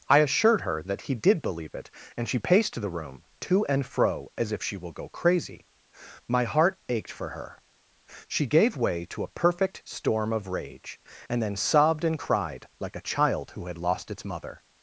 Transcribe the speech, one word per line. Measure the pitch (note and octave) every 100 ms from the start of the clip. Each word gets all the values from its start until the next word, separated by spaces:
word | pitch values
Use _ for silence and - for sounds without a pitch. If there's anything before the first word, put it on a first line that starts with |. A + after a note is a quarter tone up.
| -
I | D3
assured | C#3+ - A3 A3+
her | G2 D#2
that | E2+ G2+
he | -
did | A#2+ E3+ F#3+
believe | G#2+ E2 D#2
it, | C#2 - - - -
and | A#2
she | A#2+
paced | - F#3 G#3+ -
the | G2+
room, | E2+ D2+ C2+ _ _
to | - F#3+ G#3
and | C#3
fro, | C3 - A2 D#2+ C#2
as | - A2
if | G#2
she | -
will | F#2+ E2+
go | D#2+ D2
crazy; | - E3+ F3+ - F2+ _ _ _ - - - -
my | B2
heart | A#2 D3 F3 F#3 -
ached | A#2 -
for | - E2
her. | D#2 A#1+ - _ _ _ _ _ - -
She | - C3
gave | D3+ A3+
way | D#3+ A2 F2
to | F2 -
a | F#2+
perfect | - F3 F3 F#3+ -
storm | - - - A2 G#2+
of | A2 G2
rage, | F2+ C#2 C2+ - - - - -
and | A#2+
then | G#2+
sobbed | G2 - D3+ D#3 D#3
and | E3 D#3+
cried | - A2 E2+ C2+ - _
like | F#2+
a | F2+
child | - - D3 E2+ -
who | G#2+ F2+
had | E2+
lost | F2 F#2 -
its | G2+
mother. | G2+ F2 C2+ - _ _